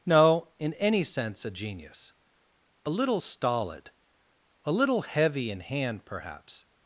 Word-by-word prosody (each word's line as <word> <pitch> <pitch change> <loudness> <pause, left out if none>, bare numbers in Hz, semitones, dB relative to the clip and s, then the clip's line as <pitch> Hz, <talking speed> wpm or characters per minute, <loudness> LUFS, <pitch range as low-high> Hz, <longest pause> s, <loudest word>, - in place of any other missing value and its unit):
No, 160 0 +7
in 155 +1 -3
any 205 +1 +3
sense 110 -8 -3
a 115 - -5
genius. 95 -6 -9 0.7
A - - -1
little 225 - +1
stolid. 120 -8 -2 0.7
A 150 - -1
little 250 - +3
heavy 150 -8 +1
in 95 -2 -8
hand, 125 -2 -4
perhaps. - - -10
150 Hz, 130 wpm, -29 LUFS, 115-165 Hz, 0.7 s, No